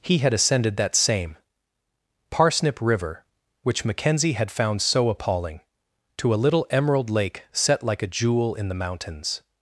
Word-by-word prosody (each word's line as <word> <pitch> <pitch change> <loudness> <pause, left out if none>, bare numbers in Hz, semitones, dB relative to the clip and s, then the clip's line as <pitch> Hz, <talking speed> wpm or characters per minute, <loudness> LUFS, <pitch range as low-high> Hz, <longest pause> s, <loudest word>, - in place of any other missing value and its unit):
He 180 -3 +2
had 135 -4 +2
ascended 110 0 +3
that 100 -4 -1
same 90 -9 +2 0.9
Parsnip 160 -2 +3
river, 110 -9 -2 0.4
which - - -1
Mackenzie 155 +8 +1
had 110 -4 -3
found 105 -1 -2
so 125 +1 +3
appalling, 90 -5 -4 0.5
to 120 - 0
a - - +2
little 150 +8 +2
emerald 135 -3 +1
lake 105 -4 -2
set 145 -1 +2
like 110 -4 -3
a - - -1
jewel 115 +3 0
in 105 -3 -6
the 95 - -6
mountains. 90 -4 -6
110 Hz, 155 wpm, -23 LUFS, 95-135 Hz, 0.9 s, ascended